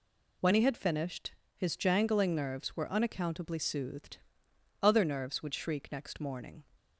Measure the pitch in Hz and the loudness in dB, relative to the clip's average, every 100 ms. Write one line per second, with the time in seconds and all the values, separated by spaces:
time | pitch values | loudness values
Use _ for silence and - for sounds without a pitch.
0 | _ _ _ _ 180 208 247 233 185 151 | _ _ _ _ 4 6 4 2 -2 0
1 | 175 - - - _ _ 180 - 185 185 | -2 -6 -12 -16 _ _ -4 0 2 2
2 | 220 214 190 165 139 135 - - 156 208 | 4 4 2 2 -2 -4 -6 -6 -2 0
3 | 226 - 170 160 165 165 - 147 127 - | 0 0 -2 -2 -4 -4 -2 -4 -4 -8
4 | - - - _ _ _ _ _ 202 214 | -12 -20 -20 _ _ _ _ _ 4 6
5 | 170 139 131 - 147 - - 147 - 139 | 2 0 -4 -6 -6 -6 -4 -4 -4 -10
6 | - - 147 127 120 135 - _ _ | -10 -6 -6 -6 -10 -16 -20 _ _